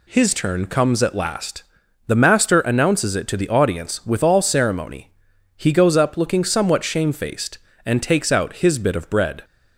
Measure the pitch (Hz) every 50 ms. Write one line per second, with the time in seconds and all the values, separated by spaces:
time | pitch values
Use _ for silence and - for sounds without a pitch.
0 | _ _ - 247 254 196 - - - 98 90 90 95 - - 135 127 127 123 110
1 | 120 104 - 101 87 80 - - - - - - _ _ _ _ _ _ _ _
2 | _ - 113 113 127 165 208 208 - - 180 170 - 120 120 123 139 180 208 -
3 | - 101 95 95 - - - 101 98 - 110 131 147 123 87 85 82 - - -
4 | _ 113 117 110 156 165 180 196 185 - - 143 123 113 95 87 78 - 69 67
5 | - _ _ _ _ _ _ _ _ _ _ _ - 151 147 180 180 175 151 156
6 | 151 147 - 170 170 - - 185 175 - - 226 202 185 160 - - - - 160
7 | 160 151 143 - 92 73 - - - - - - _ _ _ _ _ 117 120 123
8 | - - 170 151 - - 139 104 80 - - - - 175 156 127 98 98 87 87
9 | 80 - 104 104 95 78 69 - - _ _ _ _ _ _